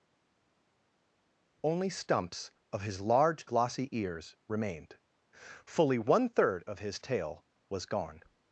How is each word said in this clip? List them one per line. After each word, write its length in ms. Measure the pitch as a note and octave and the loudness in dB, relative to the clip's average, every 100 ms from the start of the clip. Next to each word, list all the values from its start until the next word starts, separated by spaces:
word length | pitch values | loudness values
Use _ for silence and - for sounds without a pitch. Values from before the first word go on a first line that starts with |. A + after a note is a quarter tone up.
| _ _ _ _ _ _ _ _ _ _ _ _ _ _ _ _ | _ _ _ _ _ _ _ _ _ _ _ _ _ _ _ _
Only 260 | D3+ E3+ F#3+ | -2 0 -2
stumps 600 | - - B2 F2 - - _ _ | -4 0 0 0 -8 -14 _ _
of 100 | G#2+ | -6
his 180 | G#2 F#2 | -6 -4
large, 480 | G2+ B2 D#3+ D#3+ | 4 4 4 0
glossy 420 | - A#2+ B2 - B2+ A#2+ | -2 0 0 -2 -4 -4
ears 380 | F#2+ E2 - _ - | -4 -6 -12 _ -4
remained. 500 | G#2+ G#2+ D#2+ - - _ _ _ | -2 -2 -6 -14 -20 _ _ _
Fully 680 | - - - - - D3 B2 | -20 -20 -20 -4 2 4 4
one 300 | A2 F#3 B3 | 4 4 4
third 360 | - D3 F#2 - | 4 2 2 -6
of 120 | G2+ | -8
his 200 | G#2 - | -8 -8
tail 460 | - A#2 D#2 D#2 _ _ _ | -2 -2 -2 -8 _ _ _
was 160 | F#2+ | -8
gone. 380 | - G#2 D#2+ D#2 - _ _ | -4 -4 -4 -12 -20 _ _